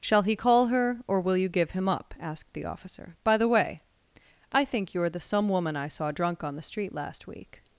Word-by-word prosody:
"Shall 210 -1 +5
he 220 +3 +2
call 245 +3 +6
her, 245 0 +1
or 195 -1 +2
will 185 0 +1
you 185 +1 +2
give 170 -3 0
him 185 0 -2
up?" 190 - -2
asked 155 -2 -9
the - - -8
officer. 180 -2 -11
"By 220 0 +5
the 230 +1 +3
way, 230 -2 +2 0.7
I 275 +1 +5
think 235 -10 -4
you're 175 -1 0
the 175 +1 -8
some 205 +4 +1
woman 175 -6 0
I 140 0 -4
saw 150 0 -3
drunk 175 +3 -2
on 145 -2 -5
the 155 - -9
street 200 +3 -5
last - - -8
week." - - -16
185 Hz, 230 wpm, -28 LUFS, 170-220 Hz, 0.7 s, call